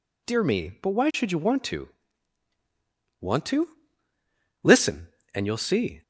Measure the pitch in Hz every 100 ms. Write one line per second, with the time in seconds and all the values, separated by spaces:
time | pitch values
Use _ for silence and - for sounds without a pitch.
0 | _ _ - 240 180 95 82 98 190 196
1 | 294 - 220 170 180 269 - 73 64 _
2 | _ _ _ _ _ _ _ _ _ _
3 | _ _ 92 127 - 277 339 - _ _
4 | _ _ _ _ _ _ 143 - - 78
5 | 85 _ _ 98 101 113 - 202 233 78